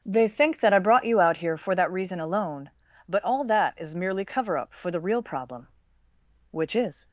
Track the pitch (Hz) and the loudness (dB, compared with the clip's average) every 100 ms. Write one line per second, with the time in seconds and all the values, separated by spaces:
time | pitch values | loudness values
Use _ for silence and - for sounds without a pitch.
0 | - 214 220 - 302 311 220 196 190 240 | 0 2 2 2 0 4 4 4 6 4
1 | 226 226 170 165 170 160 - 185 175 185 | 4 4 4 2 -2 -4 -2 0 0 -2
2 | 185 180 160 202 180 143 139 _ _ _ | -6 -6 -2 -2 -2 -6 -14 _ _ _
3 | - 190 - 262 254 214 165 - 160 165 | -4 -2 0 -2 2 2 2 -2 -10 -4
4 | 185 190 196 262 220 151 - - 180 170 | -4 -4 -4 -4 -2 -4 -4 -8 -6 -4
5 | 175 233 233 143 127 123 131 _ _ _ | -2 -4 -4 -8 -8 -14 -16 _ _ _
6 | _ _ _ _ _ 160 156 220 220 - | _ _ _ _ _ -6 -2 -2 -2 -6
7 | - | -14